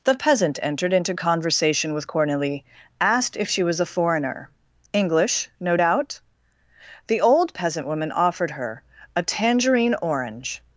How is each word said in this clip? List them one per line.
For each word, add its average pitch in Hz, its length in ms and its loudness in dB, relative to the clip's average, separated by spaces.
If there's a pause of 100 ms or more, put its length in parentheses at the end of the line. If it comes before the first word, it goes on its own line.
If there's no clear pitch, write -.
The 262 140 2
peasant 208 460 2
entered 151 300 -2
into 185 200 0
conversation 160 800 0
with 151 140 -6
Cornélie, 143 560 -2 (360)
asked 233 380 0
if 208 100 -2
she - 140 -2
was 170 180 0
a 175 60 0
foreigner: 165 640 -2 (440)
English, 185 540 0 (120)
no 175 180 0
doubt? 175 460 0 (880)
The 175 120 0
old 277 340 4
peasant 165 360 -4
woman 156 240 -4
offered 170 400 0
her 123 320 -8 (320)
a 175 80 0
tangerine 240 720 2
orange. 127 680 -6 (160)